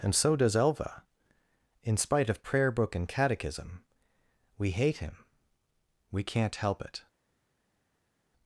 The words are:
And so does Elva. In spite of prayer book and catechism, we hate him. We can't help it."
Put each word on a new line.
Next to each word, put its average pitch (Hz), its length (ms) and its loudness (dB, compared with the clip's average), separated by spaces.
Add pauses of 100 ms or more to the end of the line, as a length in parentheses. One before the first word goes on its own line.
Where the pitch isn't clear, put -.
And 101 140 0
so 156 200 4
does 120 200 4
Elva. 135 480 0 (800)
In 110 120 2
spite 139 340 2
of - 140 -2
prayer 135 300 2
book 113 240 0
and 87 120 -2
catechism, 90 760 -4 (720)
we 101 140 0
hate 131 260 0
him. - 280 -12 (840)
We 98 140 -4
can't 110 320 -2
help 98 280 -4
it." - 200 -14 (1400)